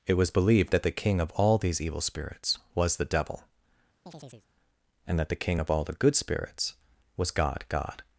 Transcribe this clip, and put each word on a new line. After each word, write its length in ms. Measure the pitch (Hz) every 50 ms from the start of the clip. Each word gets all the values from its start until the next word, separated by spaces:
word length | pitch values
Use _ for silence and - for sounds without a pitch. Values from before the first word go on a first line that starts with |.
| _
It 80 | - 92
was 160 | 90 92 85
believed 400 | - 98 90 104 117 107 87 -
that 120 | - 87 -
the 80 | 87
king 300 | - - - 107 98 90
of 100 | 85 85
all 260 | - - 101 107 110
these 240 | 107 - 90 82 -
evil 200 | 78 80 73 76
spirits 560 | - - _ 76 73 - - - - - - - _ _ _
was 240 | 87 87 87 -
the 80 | - 71
Devil, 380 | - - 80 76 - - - - _ _ _ _ _ _ _ _ _ _ _ _ 180 170 156 147 127 123 107 _ _ _ _ _ _ _ _ _ _ _ _ _
and 120 | - 87 82
that 100 | 78 -
the 60 | 85
king 260 | - - - 90 80
of 100 | 78 -
all 140 | 78 78 76
the 100 | - -
good 220 | _ - 143 143
spirits 580 | - - - 80 - - - - - - - - _ _ _ _ _ _ _ _
was 140 | - 87 -
God 340 | - - 78 71 - - - _
God. 340 | - 73 - - - - - _ _